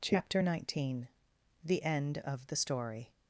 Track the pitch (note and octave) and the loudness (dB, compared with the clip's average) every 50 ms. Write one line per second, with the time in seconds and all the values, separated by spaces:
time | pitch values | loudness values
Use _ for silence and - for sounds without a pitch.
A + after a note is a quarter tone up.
0 | - - G#3 F#3 - - - F#3+ F#3 F3+ E3+ D#3+ - - - D#3+ C#3 C3 B2+ B2 | 2 2 2 2 2 2 2 2 4 4 2 0 -4 -4 -2 -2 0 0 -2 -4
1 | A#2+ - _ _ _ _ _ _ _ _ _ _ E3 D#3+ F#3 - - D#3 D#3 C#3+ | -6 -8 _ _ _ _ _ _ _ _ _ _ 0 0 2 2 2 2 2 2
2 | C#3+ D3 C#3+ - - C#3 C#3 B2 C3 - D3+ - - - C#3+ B2+ A#2+ A#2 A2 A2+ | 0 0 -2 -4 -4 -4 -6 -6 -6 -4 -2 -2 0 0 0 0 0 -4 -6 -8
3 | B2 - _ _ _ | -10 -12 _ _ _